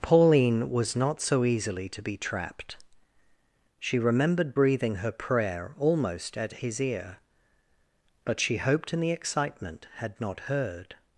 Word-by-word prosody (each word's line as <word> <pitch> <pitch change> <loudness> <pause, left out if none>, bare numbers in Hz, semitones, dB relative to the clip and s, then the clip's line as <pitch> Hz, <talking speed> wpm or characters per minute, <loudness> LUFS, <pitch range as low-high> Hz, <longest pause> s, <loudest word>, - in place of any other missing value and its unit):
Pauline 145 -9 +6
was 120 -2 0
not 135 +5 0
so 130 -4 +3
easily 105 -6 -1
to 105 - -10
be 105 -1 -6
trapped. - - -7 1.0
She 125 - 0
remembered 140 +6 +2
breathing 135 -5 +3
her 115 +4 -3
prayer 105 - -2
almost 140 - 0
at 110 0 -4
his 120 -2 -6
ear 130 -2 -4 1.1
but - - -1
she - - +2
hoped 150 +6 0
in 165 - 0
the 165 - +1
excitement 145 - -4
had 115 -3 -7
not 100 -4 -6
heard. 115 -11 -4
120 Hz, 140 wpm, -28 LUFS, 105-140 Hz, 1.1 s, Pauline